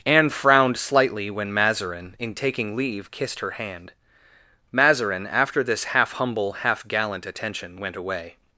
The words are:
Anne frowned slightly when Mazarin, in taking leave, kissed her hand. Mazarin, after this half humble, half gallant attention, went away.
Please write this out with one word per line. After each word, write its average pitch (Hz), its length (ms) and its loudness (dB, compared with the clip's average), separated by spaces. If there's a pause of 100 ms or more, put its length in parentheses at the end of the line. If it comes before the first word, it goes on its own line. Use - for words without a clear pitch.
Anne 151 240 4
frowned 135 480 4
slightly 120 520 2
when 101 240 -6
Mazarin, 98 640 0
in 113 160 -8
taking 123 400 -4
leave, 117 360 -6
kissed - 300 -8
her 98 100 -6
hand. 90 420 -12 (800)
Mazarin, 120 560 4
after 127 360 0
this 117 220 -2
half - 280 2
humble, 110 400 -2
half 113 340 -2
gallant 107 380 -4
attention, 92 540 -8
went 95 180 -8
away. 90 400 -6 (200)